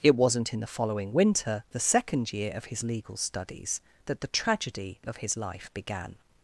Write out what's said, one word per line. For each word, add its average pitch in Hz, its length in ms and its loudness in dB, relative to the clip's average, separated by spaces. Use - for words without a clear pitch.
It 147 120 10
wasn't 120 380 4
in 110 80 -4
the 110 60 -6
following 107 460 -2
winter, 170 580 4
the 123 80 -4
second 147 520 2
year 104 240 -2
of - 100 -8
his - 180 -8
legal 113 340 -6
studies, - 640 -6
that - 160 -4
the - 60 -6
tragedy 104 800 -2
of 117 120 -8
his - 180 -4
life 95 380 -8
began. 95 420 -8